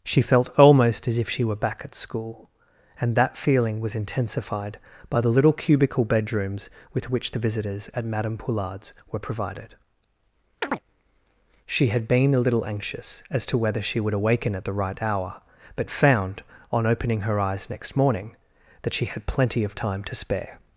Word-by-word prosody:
She 135 Hz, -, +3 dB
felt 125 Hz, 0 st, +3 dB
almost 130 Hz, -7 st, +8 dB
as 120 Hz, -1 st, 0 dB
if 120 Hz, -, -1 dB
she 125 Hz, -, -1 dB
were 110 Hz, -3 st, -1 dB
back 105 Hz, -, -3 dB
at -, -, -15 dB
school, 115 Hz, 0 st, -5 dB, 0.5 s
and 120 Hz, -1 st, -1 dB
that 125 Hz, +2 st, +3 dB
feeling 120 Hz, -6 st, +1 dB
was 110 Hz, -1 st, -4 dB
intensified 105 Hz, -2 st, -4 dB, 0.3 s
by 120 Hz, -, +2 dB
the 120 Hz, -1 st, +2 dB
little 135 Hz, +6 st, +6 dB
cubicle 140 Hz, -5 st, +2 dB
bedrooms 105 Hz, -3 st, -2 dB, 0.2 s
with -, -, -4 dB
which 125 Hz, -2 st, -1 dB
the 125 Hz, -, -4 dB
visitors 105 Hz, -3 st, -3 dB
at 120 Hz, -2 st, -4 dB
Madame 110 Hz, 0 st, -4 dB
Poulard's 100 Hz, -3 st, -5 dB, 0.2 s
were -, -, -4 dB
provided. -, -, -8 dB, 1.9 s
She -, -, +2 dB
had 115 Hz, -2 st, -1 dB
been 130 Hz, +4 st, +4 dB
a 130 Hz, -, +4 dB
little 120 Hz, -2 st, +1 dB
anxious 105 Hz, -1 st, -3 dB
as -, -, +3 dB
to -, -, +1 dB
whether 110 Hz, -1 st, -1 dB
she 110 Hz, +3 st, +1 dB
would 105 Hz, -1 st, -2 dB
awaken 110 Hz, +1 st, +1 dB
at 95 Hz, -, -8 dB
the 100 Hz, -, -4 dB
right 100 Hz, 0 st, -4 dB
hour, 100 Hz, -4 st, -3 dB, 0.3 s
but -, -, -4 dB
found, 105 Hz, -9 st, +3 dB, 0.3 s
on 115 Hz, -1 st, +1 dB
opening 115 Hz, -1 st, 0 dB
her 105 Hz, 0 st, -1 dB
eyes 100 Hz, 0 st, -2 dB
next -, -, -5 dB
morning, 115 Hz, -6 st, +1 dB, 0.5 s
that -, -, -3 dB
she -, -, +2 dB
had -, -, -9 dB
plenty 120 Hz, -4 st, +1 dB
of 100 Hz, 0 st, -5 dB
time 100 Hz, -3 st, -4 dB
to -, -, -6 dB
spare. -, -, +1 dB
115 Hz, 175 wpm, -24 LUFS, 105-125 Hz, 1.9 s, almost